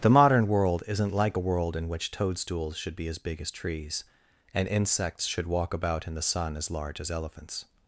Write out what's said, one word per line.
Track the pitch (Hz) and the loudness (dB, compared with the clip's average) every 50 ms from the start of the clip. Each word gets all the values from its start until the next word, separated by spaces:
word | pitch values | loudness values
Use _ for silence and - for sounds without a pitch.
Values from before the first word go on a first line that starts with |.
The | - 110 | 8 8
modern | 127 143 143 143 131 120 110 | 10 10 10 8 8 6 4
world | 101 104 101 98 90 87 85 - | 4 4 4 4 4 2 0 -2
isn't | - 104 98 104 101 104 | -4 -2 0 0 0 2
like | 101 104 107 - | 2 2 2 2
a | 92 | 0
world | 90 92 90 87 85 85 80 | 0 2 2 2 0 0 -2
in | 82 82 82 | -4 -4 -4
which | 82 82 - - | -4 -6 -6 -8
toadstools | - - 104 95 90 - - - 90 82 80 78 80 | -4 -2 -2 -2 -2 -4 -6 -4 -4 -4 -4 -4 -6
should | - - 90 80 | -6 -8 -8 -6
be | 87 85 82 | -6 -6 -6
as | 80 - | -6 -6
big | _ 87 80 78 | _ -8 -8 -6
as | 85 - | -8 -10
trees, | - - - 98 80 78 76 76 - - - _ _ _ _ _ _ _ _ _ - | -10 -8 -6 -6 -6 -6 -6 -8 -8 -10 -10 _ _ _ _ _ _ _ _ _ -2
and | 98 95 - | -2 0 2
insects | 104 104 104 101 - - 95 85 - - - | 2 0 2 2 0 0 -2 -4 -4 -6 -8
should | - - - 85 | -4 -4 -4 -2
walk | 85 85 87 85 - - | -2 0 -2 0 -2 -4
about | 82 87 85 82 80 - | -4 -2 -2 -2 -2 -4
in | 82 80 | -6 -6
the | 78 | -4
sun | 78 - - 87 85 80 76 | -4 -2 -2 -2 -2 -4 -4
as | 76 76 - | -6 -6 -6
large | 85 78 76 73 73 - | -6 -6 -6 -6 -8 -8
as | - - | -6 -6
elephants. | 82 82 80 76 - 76 73 - - - - _ _ _ _ | -4 -4 -6 -6 -10 -14 -16 -12 -12 -14 -14 _ _ _ _